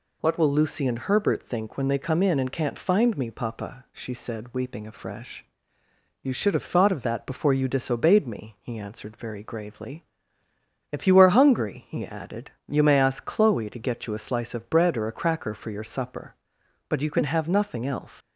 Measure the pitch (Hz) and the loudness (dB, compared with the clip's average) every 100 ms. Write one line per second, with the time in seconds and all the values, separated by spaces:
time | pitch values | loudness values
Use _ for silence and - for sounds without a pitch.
0 | _ _ 160 160 151 143 156 - 131 117 | _ _ -4 2 2 2 0 0 -2 -2
1 | - 208 196 117 - 113 110 - 135 139 | 0 0 2 -2 -4 -6 -4 -4 0 0
2 | - 165 196 143 127 - 151 - - 185 | 0 0 2 2 -2 -2 -4 -2 0 2
3 | 240 160 117 - 113 - 101 127 _ - | 2 0 -6 -4 -6 -4 -10 -10 _ -14
4 | - 123 - 113 123 127 127 117 107 - | -8 -8 -6 -8 -6 -6 -4 -6 -10 -10
5 | 104 107 127 - _ _ _ _ _ _ | -10 -10 -12 -16 _ _ _ _ _ _
6 | _ _ 135 127 202 165 - 175 202 156 | _ _ -6 0 2 2 2 4 4 2
7 | 117 117 - 131 147 135 131 131 - 120 | -2 -4 -6 -2 2 2 0 -2 -2 2
8 | 160 208 139 110 110 _ - 113 101 113 | 4 4 2 -8 -12 _ -10 -8 -8 -10
9 | 107 110 113 104 107 113 107 - 104 160 | -14 -10 -8 -8 -8 -8 -8 -10 -10 -10
10 | _ _ _ _ _ _ _ _ _ 139 | _ _ _ _ _ _ _ _ _ -2
11 | 190 185 185 196 294 190 110 127 _ - | 6 8 8 8 6 4 0 -6 _ -8
12 | 104 104 85 107 131 _ - 147 147 143 | -6 -8 -8 -10 -12 _ -2 4 6 6
13 | 135 - - - 220 147 107 117 123 117 | 4 0 -8 2 2 2 -4 -4 -4 -4
14 | - 107 - 120 117 120 - 160 175 123 | -4 -6 -2 -2 -2 -8 0 2 2 0
15 | 110 - 170 160 117 107 117 104 110 - | -4 -2 -2 0 -4 -6 -6 -6 -6 -6
16 | 123 - - _ _ _ _ _ _ 143 | -6 -8 -14 _ _ _ _ _ _ -2
17 | 147 170 143 160 151 196 208 117 131 117 | 0 0 0 -2 0 0 0 -4 -4 -6
18 | - - - | -8 -16 -16